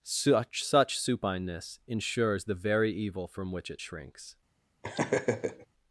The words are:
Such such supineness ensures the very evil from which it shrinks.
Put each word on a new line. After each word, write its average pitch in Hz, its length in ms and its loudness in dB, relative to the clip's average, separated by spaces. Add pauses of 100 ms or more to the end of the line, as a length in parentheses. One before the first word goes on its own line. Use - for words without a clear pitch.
Such - 600 2
such - 340 4
supineness 92 800 -2 (100)
ensures 110 560 0
the 107 100 -2
very 107 400 2
evil 92 320 -4
from 92 240 -8
which 87 180 -6
it 76 140 -10
shrinks. - 560 -14 (1600)